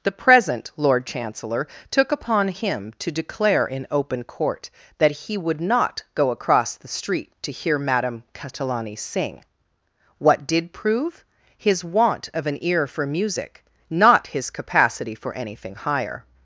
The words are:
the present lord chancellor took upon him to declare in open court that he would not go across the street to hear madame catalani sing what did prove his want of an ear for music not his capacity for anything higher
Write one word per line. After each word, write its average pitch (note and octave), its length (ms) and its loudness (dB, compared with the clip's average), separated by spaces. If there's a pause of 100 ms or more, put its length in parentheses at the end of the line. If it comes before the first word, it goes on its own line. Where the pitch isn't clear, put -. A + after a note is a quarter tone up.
the G3 80 0
present G3 640 4
lord C3+ 280 4
chancellor A#2 600 -6 (240)
took C4+ 200 2
upon A3 360 0
him C#3 500 -6
to - 140 -6
declare D#3+ 560 0
in C3 240 -6
open C3+ 320 -2
court - 460 -4 (280)
that D3+ 140 4
he G#3 260 -8
would D#3+ 240 -2
not G#3+ 420 0 (120)
go C#3 160 2
across A#2+ 440 2
the - 120 -20
street - 440 -6 (120)
to - 80 -8
hear D3+ 260 -2
madame B2 460 -2 (100)
catalani B2 640 -6
sing A2+ 460 -6 (760)
what C#3+ 300 4
did E3 260 -2
prove B3 500 -2 (320)
his F#3+ 280 0
want F3+ 500 0
of D3+ 140 -2
an C#3+ 140 -2
ear E3 260 0
for C#3+ 180 -4
music D#3 580 -4 (260)
not G3+ 380 6
his - 220 -4
capacity B2 640 0
for A#2+ 220 -8
anything G#2+ 400 -10
higher B2+ 500 -4 (200)